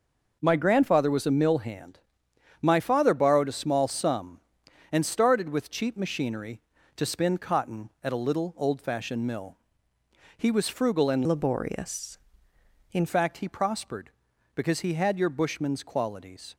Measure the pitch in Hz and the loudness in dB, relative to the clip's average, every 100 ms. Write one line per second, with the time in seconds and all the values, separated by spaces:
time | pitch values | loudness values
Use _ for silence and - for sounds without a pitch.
0 | _ _ _ _ 160 165 170 240 277 160 | _ _ _ _ 2 2 4 4 6 4
1 | 143 143 156 139 156 160 113 95 87 - | 4 0 2 4 4 2 -2 -12 -16 -20
2 | _ _ _ _ _ _ 156 165 - 269 | _ _ _ _ _ _ 2 2 4 2
3 | 285 143 143 147 139 - 151 139 135 - | 4 4 4 4 2 -4 0 0 0 0
4 | 165 117 90 87 _ _ _ _ - 156 | -2 -2 -6 -20 _ _ _ _ -2 -2
5 | 151 - 233 247 165 147 - - 226 208 | -2 2 4 4 0 -4 -6 -6 -6 -4
6 | 190 - 127 110 107 117 _ _ _ - | -6 -4 -4 -4 -10 -14 _ _ _ -6
7 | 147 - 175 180 - 165 - 110 107 _ | -6 0 0 0 0 -2 -2 -10 -12 _
8 | 135 123 123 151 170 - 143 139 - 117 | -6 -2 0 -2 -4 -2 -2 -2 -4 -6
9 | - 120 120 113 95 - _ _ _ _ | -4 -4 -4 -6 -10 -20 _ _ _ _
10 | _ _ - _ 233 220 - - 254 170 | _ _ -20 _ 0 0 -2 0 0 2
11 | 139 135 127 156 147 123 - - - - | 2 2 2 0 0 -2 -4 -6 -8 -10
12 | - - _ _ _ _ _ _ _ 180 | -12 -18 _ _ _ _ _ _ _ -2
13 | 170 180 170 - 190 - 196 220 - 104 | 0 2 0 -4 -12 -4 -2 -2 -8 -12
14 | - _ _ _ _ - 156 160 180 160 | -12 _ _ _ _ -4 -2 -2 -2 0
15 | 196 190 180 135 156 - 143 139 - 139 | 0 2 -2 0 -2 -2 -4 -4 -4 -4
16 | 113 101 92 92 - | -2 -6 -16 -18 -20